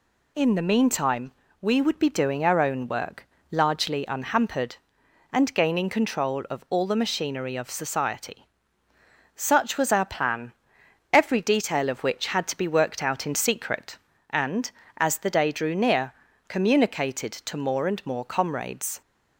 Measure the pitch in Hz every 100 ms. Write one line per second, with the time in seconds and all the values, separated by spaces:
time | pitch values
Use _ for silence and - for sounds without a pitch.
0 | _ _ _ 294 269 190 170 220 262 -
1 | 139 123 127 _ _ _ 196 254 277 320
2 | 302 - 139 139 160 180 143 131 123 120
3 | - - - _ _ 160 156 156 - 143
4 | 139 131 131 233 226 143 123 - _ _
5 | _ _ _ 254 269 - 160 170 185 220
6 | 220 - 135 135 - 131 - 180 190 214
7 | 226 - 151 135 131 127 123 - 151 156
8 | 131 - - - _ _ _ _ _ _
9 | _ _ _ - - 285 - - 262 202
10 | 190 - 127 117 120 _ _ _ _ _
11 | _ - - 233 185 214 - 147 135 127
12 | 135 - - 185 170 - 180 156 156 -
13 | 139 135 147 143 - 220 - - - -
14 | _ _ _ 147 135 202 247 _ - -
15 | 160 - 196 170 151 147 156 170 240 143
16 | 131 _ _ _ _ 190 196 285 247 -
17 | 135 - 120 - - 147 135 131 165 202
18 | - 123 123 - 180 135 123 127 - -
19 | _ _ _